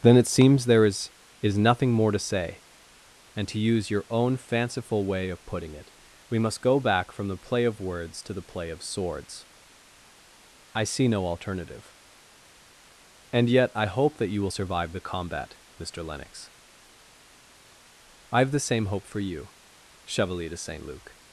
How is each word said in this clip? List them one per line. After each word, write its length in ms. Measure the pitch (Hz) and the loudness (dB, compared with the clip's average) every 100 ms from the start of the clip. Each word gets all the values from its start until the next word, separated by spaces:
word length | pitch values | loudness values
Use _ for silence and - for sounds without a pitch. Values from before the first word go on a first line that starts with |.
"Then 160 | 117 123 | 10 8
it 100 | 110 | 8
seems 380 | - 131 139 | 6 8 6
there 200 | 120 113 | 4 4
is 260 | 107 98 - - - - | 4 2 -10 -16 -20 -4
is 160 | 107 101 | -2 2
nothing 340 | 110 123 131 | 2 4 2
more 200 | 113 110 | 4 2
to 80 | 101 | 0
say, 420 | - 98 85 - - - - - - - - | -2 -4 -4 -10 -20 -20 -20 -20 -20 -20 -12
and 120 | - 98 | -8 -6
to 120 | 107 | 0
use 300 | 110 113 101 | 2 2 0
your 160 | 104 - | -4 -2
own 280 | 113 123 131 | 0 0 -2
fanciful 680 | - 117 120 - - 107 | -2 -2 -2 -6 -2 -2
way 240 | 98 95 92 | 0 -2 -4
of 140 | 87 - | -8 -8
putting 260 | 87 82 | -10 -8
it, 180 | 76 - - - - - | -14 -18 -20 -20 -20 -4
we 80 | 113 | 0
must 240 | 113 - | 0 0
go 180 | 123 139 | 2 2
back 320 | 120 92 90 | 2 0 -2
from 180 | - 98 | -8 -8
the 80 | 92 | -8
play 260 | - 120 | -4 0
of 160 | 120 101 | 0 -2
words 420 | 92 87 82 - | -8 -6 -10 -12
to 100 | - | -10
the 80 | 98 | -12
play 280 | - 92 82 | -10 -10 -8
of 140 | 82 | -10
swords." 600 | - - 90 71 - - - - - - - - - - - - - - - | -10 -6 -4 -6 -10 -20 -20 -20 -20 -20 -20 -20 -20 -20 -20 -20 -20 -20 -10
"I 120 | 113 | -4
see 220 | 107 - 127 | -4 0 0
no 200 | 107 90 | 2 -2
alternative." 680 | 85 - 95 78 - - - - - - - - - - - - - - - - | -6 -6 -8 -8 -14 -18 -20 -20 -20 -20 -20 -20 -20 -20 -20 -20 -20 -20 -20 -2
"And 160 | 120 120 | 2 4
yet 240 | 123 127 | 4 4
I 100 | 107 | 0
hope 320 | 107 92 147 - | -2 2 0 0
that 120 | 101 | -4
you 120 | 101 | -2
will 100 | 98 | -2
survive 440 | - 92 87 85 | -4 -4 -4 -4
the 80 | 90 | -8
combat, 560 | - 92 90 80 - - - - | -8 -8 -6 -8 -10 -16 -20 -14
Mister 240 | 85 - | -12 -10
Lennox." 480 | 80 73 69 - - - - - - - - - - - - - - - - - - - - | -10 -12 -14 -18 -20 -20 -20 -20 -20 -20 -20 -20 -20 -20 -20 -20 -20 -20 -20 -20 -20 -20 0
"I've 220 | 120 135 | 2 2
the 60 | 143 | 0
same 260 | - 117 101 | 0 0 0
hope 200 | 98 - | -4 -6
for 120 | 104 | -6
you, 320 | 98 78 87 - - - - - | -4 -6 -10 -20 -20 -20 -20 -20
Chevalier 440 | - - 95 87 82 | -6 -2 -2 -2 -6
de 80 | 85 | -8
Saint 280 | - 80 | -10 -10
Luc." 320 | 73 - - - - | -12 -14 -18 -20 -20